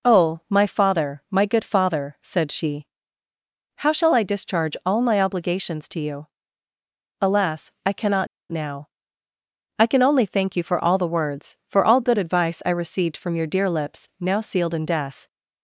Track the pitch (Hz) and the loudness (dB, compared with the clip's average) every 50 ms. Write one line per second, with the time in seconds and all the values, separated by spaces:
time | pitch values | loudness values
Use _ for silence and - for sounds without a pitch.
0 | _ 254 233 190 170 160 165 165 _ _ 196 196 208 196 - - 196 196 185 170 | _ 6 6 6 6 4 -2 -6 _ _ 2 2 2 2 0 0 0 2 2 0
1 | 151 143 139 143 _ _ 190 190 208 208 - 226 - - - 196 185 185 170 147 | -2 -2 -6 -12 _ _ 0 0 0 2 0 -2 -2 0 0 0 2 2 0 -2
2 | 139 143 - _ - - - 180 160 147 - - - 151 147 147 147 _ _ _ | -4 -8 -12 _ -14 -4 -2 -2 -2 -2 -4 -4 -2 -4 -4 -6 -10 _ _ _
3 | _ _ _ _ _ _ _ _ _ _ _ _ _ _ _ - - 294 311 - | _ _ _ _ _ _ _ _ _ _ _ _ _ _ _ -2 0 0 0 2
4 | 339 320 311 233 214 - 202 202 - - - 170 160 156 - - _ 180 202 226 | 2 2 2 2 0 0 -4 -6 -4 -4 -2 -2 -2 -2 -4 -4 _ -2 0 0
5 | 247 247 214 202 190 190 196 180 165 180 175 190 - - 165 156 - - - 165 | 2 2 2 2 0 0 -2 -4 -4 -4 -4 -4 -4 -4 -6 -6 -8 -8 -8 -6
6 | 151 151 143 143 156 _ _ _ _ _ _ _ _ _ _ _ _ _ _ _ | -6 -6 -8 -10 -14 _ _ _ _ _ _ _ _ _ _ _ _ _ _ _
7 | _ _ _ _ 196 190 196 208 196 165 156 156 - - _ _ _ 196 196 - | _ _ _ _ 0 2 2 2 0 0 -2 -6 -10 -12 _ _ _ -4 -4 -2
8 | - 202 202 190 190 - _ _ _ _ 165 160 151 147 143 143 147 _ _ _ | -2 0 0 0 -2 -4 _ _ _ _ -8 -6 -6 -6 -8 -10 -14 _ _ _
9 | _ _ _ _ _ _ _ _ _ _ _ _ _ _ _ - 170 - - 254 | _ _ _ _ _ _ _ _ _ _ _ _ _ _ _ 0 2 4 4 4
10 | 254 269 302 269 220 - - 202 190 190 - 180 165 - 180 - - 170 185 185 | 4 6 4 4 2 2 0 -2 -2 0 -2 -4 -2 -2 -2 0 2 2 2 2
11 | 185 165 170 165 156 147 143 143 - - - _ _ _ - 196 - - 240 262 | 0 0 0 0 0 -2 -4 -6 -10 -12 -14 _ _ _ 2 2 6 6 4 4
12 | 247 254 233 214 180 165 - 180 170 165 170 - - 180 175 175 170 - - 196 | 4 2 0 0 0 0 0 0 0 0 -2 -4 -2 -2 -2 -2 -2 -4 -2 -2
13 | 175 165 156 - - 175 170 165 165 151 - 185 196 190 170 156 147 147 - - | -2 -2 -2 -4 -6 -4 -2 -2 -2 0 0 0 0 0 0 -2 -4 -4 -8 -12
14 | - - _ _ 175 180 190 214 220 - - 185 170 165 165 156 156 151 170 156 | -14 -14 _ _ -2 -2 -2 -2 -2 -2 0 0 0 0 -2 -4 -2 -2 -2 -2
15 | 143 139 - - - _ _ _ _ _ _ _ | -2 -6 -10 -16 -20 _ _ _ _ _ _ _